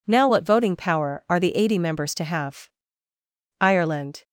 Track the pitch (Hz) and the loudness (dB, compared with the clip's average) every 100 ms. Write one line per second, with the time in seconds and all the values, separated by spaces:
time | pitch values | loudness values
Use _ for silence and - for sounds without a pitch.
0 | - 233 269 220 160 220 226 175 185 160 | 2 2 4 2 2 2 2 -2 -2 -2
1 | 143 143 - 175 180 - 214 202 170 151 | -2 -6 -2 0 0 0 0 0 -2 -2
2 | 147 - 156 165 139 - - _ _ _ | -6 -6 -6 -4 -6 -12 -20 _ _ _
3 | _ _ _ _ _ _ 190 190 165 147 | _ _ _ _ _ _ 2 2 0 -2
4 | 143 147 _ | -6 -14 _